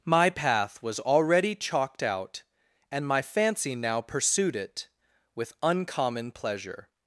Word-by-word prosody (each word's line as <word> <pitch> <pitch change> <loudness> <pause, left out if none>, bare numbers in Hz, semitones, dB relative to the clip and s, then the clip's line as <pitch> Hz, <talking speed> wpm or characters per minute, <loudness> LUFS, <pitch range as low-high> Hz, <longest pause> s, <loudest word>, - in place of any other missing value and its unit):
My 170 +2 +6
path 135 - 0
was 115 -2 -5
already 170 +9 +4
chalked 135 -6 -2
out, 95 0 -4 0.5
and 140 +1 -3
my 135 -1 +3
fancy 150 0 0
now 115 -1 -1
pursued 145 - +2
it - - -7 0.5
with 115 0 -7
uncommon 130 -9 -1
pleasure. 100 -4 -7
135 Hz, 125 wpm, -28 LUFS, 115-170 Hz, 0.5 s, My